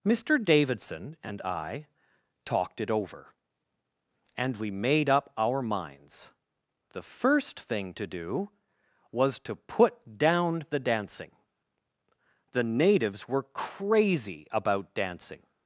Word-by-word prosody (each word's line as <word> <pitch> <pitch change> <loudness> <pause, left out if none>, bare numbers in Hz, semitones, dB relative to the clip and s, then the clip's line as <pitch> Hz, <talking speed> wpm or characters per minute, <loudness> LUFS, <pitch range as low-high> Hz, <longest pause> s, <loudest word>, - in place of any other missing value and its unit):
"Mister 230 +8 +3
Davidson 150 - +2
and 105 -1 -9
I 140 +11 -5 0.6
talked - - -2
it - - -4
over, 110 -4 -4 1.0
and 125 -1 -2
we 110 -1 -5
made 140 +9 +2
up 140 +1 +4
our 120 +5 +1
minds 80 - -7 0.6
the - - -9
first 280 +3 +1
thing 95 -3 -5
to - - -7
do 95 - -5 0.6
was 130 +3 +2
to - - -8
put 230 - +2
down 165 0 +3
the 145 -1 -1
dancing. 115 -6 -3 1.2
The 125 -1 +1
natives 115 - +3
were 135 +1 0
crazy 170 - 0
about 100 -1 -1
dancing." 90 -4 -6
130 Hz, 115 wpm, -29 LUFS, 105-170 Hz, 1.2 s, up